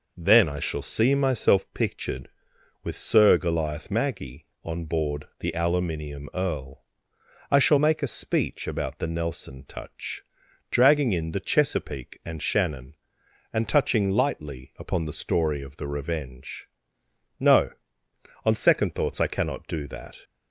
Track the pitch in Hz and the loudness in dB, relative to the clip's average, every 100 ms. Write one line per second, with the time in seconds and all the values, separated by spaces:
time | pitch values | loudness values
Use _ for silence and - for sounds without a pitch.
0 | _ - 85 113 82 71 - 71 - - | _ -6 4 6 4 -2 -4 -4 -2 2
1 | 120 139 139 131 - 98 - - 110 - | 2 2 0 2 4 4 2 -4 -4 -2
2 | - 65 - _ _ _ _ _ - - | -6 -6 -10 _ _ _ _ _ -8 -4
3 | - 110 104 90 85 82 78 76 - 104 | 2 6 6 6 2 0 -2 -4 -4 -2
4 | 143 120 65 67 _ _ - 85 80 82 | -2 -4 -10 -12 _ _ -6 -6 -2 0
5 | 76 73 - _ 85 85 85 90 90 78 | 0 -4 -8 _ -6 -2 0 0 -2 -4
6 | 76 71 71 87 92 76 65 65 _ _ | -6 -8 -8 -4 -2 -4 -8 -16 _ _
7 | _ _ _ _ - 143 - 143 151 156 | _ _ _ _ 0 2 4 4 4 0
8 | 131 - - 160 73 - - 78 69 - | -2 -4 0 0 -2 -4 -6 -4 -4 -4
9 | 82 82 82 82 - 67 67 - 52 _ | -4 0 -2 -4 -8 -10 -10 -12 -12 _
10 | - - _ _ _ _ _ - 131 147 | -10 -10 _ _ _ _ _ 4 4 4
11 | 135 90 80 95 - - 147 95 - 69 | 2 0 0 -4 0 2 2 -2 -4 -10
12 | 64 - 85 80 - 110 87 69 65 - | -10 -12 -8 -6 -2 0 0 -4 -12 -20
13 | _ _ _ _ _ 110 113 147 - 113 | _ _ _ _ _ -4 2 2 2 0
14 | 98 101 143 - 73 65 67 - - 90 | 2 2 0 -2 -8 -10 -12 -14 -2 0
15 | 78 - - 90 80 73 69 - 73 73 | 0 -4 0 0 2 -2 -6 -8 -4 -4
16 | 78 80 65 67 - - - _ _ _ | -2 -4 -4 -12 -14 -16 -18 _ _ _
17 | _ _ _ _ 139 123 69 - _ _ | _ _ _ _ 4 4 2 -10 _ _
18 | _ _ - - 113 113 - 156 95 - | _ _ -20 -2 0 4 4 2 0 0
19 | 76 - 82 - 82 71 - 80 71 62 | -2 0 -2 0 -2 -4 -4 -6 -4 -10
20 | - - - _ _ | -12 -18 -20 _ _